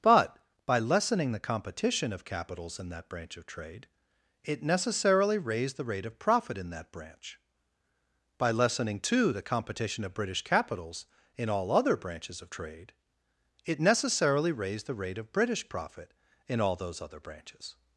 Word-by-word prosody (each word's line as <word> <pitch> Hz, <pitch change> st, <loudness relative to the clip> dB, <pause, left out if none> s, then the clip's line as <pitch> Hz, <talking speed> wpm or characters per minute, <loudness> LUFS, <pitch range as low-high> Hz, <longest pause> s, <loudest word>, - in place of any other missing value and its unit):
But, 230 Hz, +1 st, +7 dB, 0.3 s
by 125 Hz, -2 st, +4 dB
lessening 175 Hz, -, +2 dB
the 110 Hz, -, -4 dB
competition 120 Hz, -, -1 dB
of 90 Hz, 0 st, -11 dB
capitals 85 Hz, 0 st, -8 dB
in 90 Hz, -2 st, -10 dB
that 85 Hz, -1 st, -12 dB
branch 85 Hz, -3 st, -11 dB
of -, -, -17 dB
trade, -, -, -13 dB, 0.6 s
it 150 Hz, -1 st, -4 dB
necessarily 195 Hz, +4 st, +4 dB
raised 130 Hz, -, -2 dB
the 150 Hz, -, -5 dB
rate 105 Hz, -3 st, -5 dB
of 115 Hz, 0 st, -11 dB
profit 225 Hz, -, +2 dB
in 90 Hz, -3 st, -8 dB
that 80 Hz, -2 st, -12 dB
branch. -, -, -14 dB, 1.0 s
By 120 Hz, -, +3 dB
lessening, 120 Hz, -3 st, +1 dB
too, 240 Hz, -5 st, +3 dB
the -, -, -7 dB
competition 115 Hz, -2 st, -3 dB
of 95 Hz, -1 st, -9 dB
British 95 Hz, -5 st, -3 dB
capitals 85 Hz, -1 st, 0 dB, 0.3 s
in 115 Hz, -2 st, -4 dB
all 100 Hz, -3 st, -1 dB
other -, -, +5 dB
branches -, -, -10 dB
of -, -, -18 dB
trade, 80 Hz, +1 st, -12 dB, 0.7 s
it 160 Hz, -2 st, -2 dB
necessarily 175 Hz, -, +4 dB
raised 105 Hz, -6 st, -5 dB
the 140 Hz, -, -4 dB
rate 95 Hz, -1 st, -7 dB
of 110 Hz, 0 st, -10 dB
British 225 Hz, 0 st, +1 dB
profit -, -, -10 dB, 0.3 s
in 120 Hz, -3 st, -2 dB
all 95 Hz, -3 st, +2 dB
those 90 Hz, -3 st, -8 dB
other -, -, -13 dB
branches. -, -, -14 dB
115 Hz, 165 wpm, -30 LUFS, -, 1.0 s, But